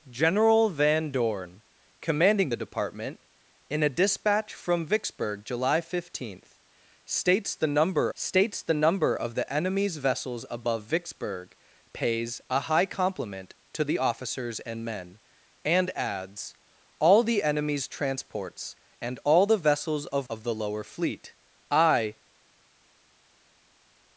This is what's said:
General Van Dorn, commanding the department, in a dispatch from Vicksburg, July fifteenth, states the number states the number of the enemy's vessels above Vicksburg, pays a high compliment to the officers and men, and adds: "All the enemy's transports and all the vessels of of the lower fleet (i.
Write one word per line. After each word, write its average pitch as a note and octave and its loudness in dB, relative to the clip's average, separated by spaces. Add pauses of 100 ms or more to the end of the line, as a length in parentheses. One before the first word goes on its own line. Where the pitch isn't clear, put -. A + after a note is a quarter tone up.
General G#3 4
Van D3+ 2
Dorn, G#2 -2 (400)
commanding F3 2
the B2 -2
department, G#2+ -6 (500)
in D3+ 0
a D3+ 4
dispatch G3+ 0
from E3+ -2
Vicksburg, A2 -4
July C3 0
fifteenth, - -8 (460)
states - 0
the - 0
number D3 2
states - 0
the - -2
number D3+ 2
of A2+ -4
the B2 -2
enemy's F#3 -2
vessels B2 -4
above A#2 -2
Vicksburg, G#2+ -6 (360)
pays A#2 -2 (100)
a C3+ 0
high D#3+ 2
compliment A2+ -4 (200)
to D#3 -2
the D#3 0
officers A#2+ -4
and A2+ -8
men, G2 -8 (460)
and F3 2
adds: G2+ -6 (460)
"All F#3+ 6
the A3 0
enemy's D3+ -2
transports - -6 (280)
and B2 -6
all E3+ 6
the G#3+ 2
vessels D3+ 0
of C#3 -4
of A2 -8
the A2+ 0
lower G#2+ -2
fleet - -6 (340)
(i. C#3+ 4 (2000)